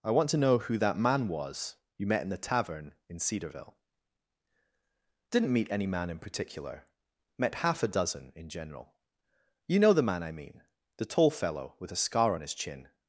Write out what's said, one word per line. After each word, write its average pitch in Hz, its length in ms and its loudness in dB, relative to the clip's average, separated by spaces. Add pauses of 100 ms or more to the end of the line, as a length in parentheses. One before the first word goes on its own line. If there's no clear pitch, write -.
"I 110 80 0
want 147 200 4
to 165 60 2
know 131 220 6
who 113 180 -2
that 101 200 2
man 123 300 2
was, 73 500 -6 (200)
you 101 80 -4
met 104 160 0
in 87 80 -6
the 95 80 -4
tavern 78 560 -4 (160)
in 85 100 -12
Cedarville." 82 560 -6 (1600)
"Didn't 226 220 2
meet 113 180 2
any 101 160 0
man 87 220 -2
in 82 100 -8
particular. - 640 -8 (520)
Met 120 180 0
half 170 260 0
a 113 60 2
dozen 87 480 -2
in 82 140 -12
general." 78 460 -12 (720)
"You 180 120 2
know 208 140 8
the 156 100 6
man 92 180 0
I 82 100 -6
mean 76 300 -12 (360)
the - 80 -2
tall 156 260 4
fellow, 76 480 -4
with 90 120 -10
a - 40 -8
scar 113 400 2
on 80 80 -4
his 73 120 -10
chin." 67 360 -10 (180)